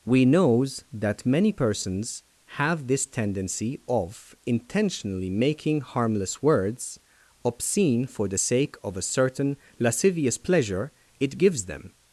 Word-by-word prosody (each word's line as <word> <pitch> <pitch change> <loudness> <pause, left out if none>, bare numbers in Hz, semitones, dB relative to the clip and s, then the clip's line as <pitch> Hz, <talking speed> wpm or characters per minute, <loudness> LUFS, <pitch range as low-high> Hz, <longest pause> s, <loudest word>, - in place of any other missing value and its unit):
We 130 +2 +5
knows 135 -3 +4
that 105 -1 -4
many 165 +13 +4
persons 105 - -3 0.3
have 145 -1 -1
this 135 +1 +2
tendency 105 - -4
of 115 -3 -4
intentionally 120 - -2
making 150 +8 0
harmless 115 -7 -2
words 125 -6 +1 0.5
obscene 125 - +1
for 110 -5 -4
the 95 0 -2
sake 125 +8 +2
of 100 -2 -7
a 95 - -6
certain 130 +7 0 0.2
lascivious 125 +3 +2
pleasure 135 - 0 0.3
it 140 0 -2
gives 170 - +3
them. 90 - -13
125 Hz, 125 wpm, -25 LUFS, 105-145 Hz, 0.5 s, We